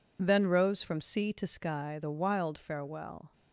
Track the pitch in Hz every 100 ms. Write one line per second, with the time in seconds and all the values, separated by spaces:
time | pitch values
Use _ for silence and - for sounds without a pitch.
0 | _ - 185 202 196 180 190 202 - 160
1 | - 214 208 - 185 - 170 147 147 151
2 | 151 151 185 202 165 151 - 147 143 156
3 | - - - _ _